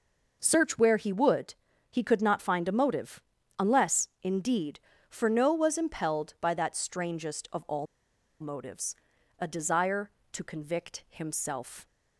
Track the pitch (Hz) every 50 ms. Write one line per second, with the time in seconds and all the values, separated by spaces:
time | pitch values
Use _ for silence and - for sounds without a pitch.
0 | _ _ _ _ _ _ _ _ - - - 330 320 - - - 226 226 226 208
1 | - 208 190 196 277 302 - 135 131 - - _ _ _ _ _ _ _ - 247
2 | 202 - 240 190 214 208 208 - - - 180 175 170 190 190 233 277 277 175 135
3 | 104 - - - _ _ _ _ _ _ _ - 190 202 254 269 208 165 - -
4 | - _ _ _ - 185 190 190 170 233 254 214 156 147 - - _ _ _ _
5 | _ _ - - 240 220 220 233 247 285 330 320 311 311 302 330 330 302 - -
6 | 196 160 156 151 151 - - _ - 170 175 170 165 160 - - - - - 180
7 | 175 175 170 160 160 151 151 - - - - 170 160 - 151 147 147 - _ _
8 | _ _ _ _ _ _ _ _ 156 147 143 135 120 123 92 - - - - _
9 | _ _ _ _ _ _ _ _ 175 160 170 170 151 - 165 170 180 190 196 202
10 | 202 202 _ _ _ _ - - 175 - - 160 151 147 170 170 _ - - -
11 | _ _ - - 165 156 151 - - 151 143 127 123 - - - - _ _ _
12 | _ _ _